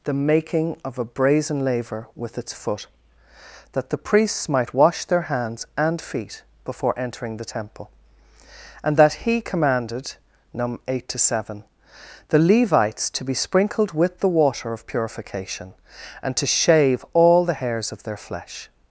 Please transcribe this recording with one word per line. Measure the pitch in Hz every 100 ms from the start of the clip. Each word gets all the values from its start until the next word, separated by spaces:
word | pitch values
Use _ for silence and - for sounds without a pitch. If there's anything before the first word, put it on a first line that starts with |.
the | -
making | 139 143 160 160 165 160 -
of | 135 127
a |
brazen | 117 - 135 151 147 143
laver | 135 120 117 110 117
with | - 117 -
its | -
foot, | - - 104 - _ _ _ _ - - - _
that | 135 -
the | 139
priests | - 208 214 - -
might | 139 117
wash | 131 160 -
their | - 175
hands | 151 135 117 117 - -
and | 156 165
feet | - 127 101 - _ _
before | - - 127 -
entering | 127 - 117 110
the | 113
temple; | 120 104 - 104 _ _ _ _ _ - - - -
and | 156 151
that | 151 -
He | 233 233
commanded | - 175 147 127 113 120 139 - _ _ _
(Num. | 113 120 117 -
Eight | 131 -
to | 120
seven) | - 117 107 104 - _ _ - - - _
the | 151
Levites | 165 226 226 147 107 - -
to | -
be | 131
sprinkled | 131 - 185 202 - 214
with | 156 180 -
the | 190
water | 170 143 - 117
of | 113 -
purification, | 123 113 - - 101 95 - 95 - _ - - -
and | 127
to | 127 143
shave | - - 160 139 123 -
all | 170 170 175
the | 175 156
hairs | 127 117 107
of | 107
their | - 104
flesh. | - 90 - - - _ _